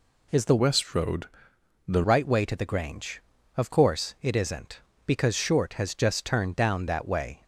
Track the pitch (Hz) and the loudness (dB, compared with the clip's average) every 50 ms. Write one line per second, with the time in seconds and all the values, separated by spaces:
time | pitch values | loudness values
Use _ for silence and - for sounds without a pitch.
0 | _ _ _ _ _ _ - 139 117 - 139 113 117 139 139 - - - - 87 | _ _ _ _ _ _ 0 0 4 4 4 4 4 2 2 0 -2 0 -2 -2
1 | 78 82 85 - - - - - - _ _ _ _ _ _ _ _ - 90 90 | 0 0 -4 -6 -6 -10 -18 -20 -20 _ _ _ _ _ _ _ _ 0 0 2
2 | 85 101 113 143 143 139 123 110 104 - 107 - 101 - 104 92 82 76 - 101 | 4 6 4 4 4 2 2 2 2 0 -4 -6 -4 -4 -4 -4 -4 -6 -10 -12
3 | - - - - _ _ _ _ _ _ _ - 123 - - - 151 104 78 - | -12 -12 -14 -14 _ _ _ _ _ _ _ -4 -4 0 4 4 4 4 4 -2
4 | - - - _ - 135 110 113 95 82 87 67 69 _ - - _ _ _ _ | -8 -10 -10 _ -6 -2 0 0 -2 -2 -6 -10 -12 _ -20 -20 _ _ _ _
5 | _ - 139 - - 120 104 - - - 165 139 90 - - - 104 92 - - | _ -2 0 2 2 0 0 0 0 2 2 2 2 -2 -4 -6 -6 -6 -2 0
6 | 123 107 - - - - - 117 98 92 87 - 117 110 98 92 92 82 82 78 | 0 0 0 -2 -4 -2 -2 0 0 -2 0 0 0 0 0 -2 -2 -2 -4 -4
7 | - - 92 82 69 62 69 - _ | -2 -2 -4 -4 -4 -6 -12 -16 _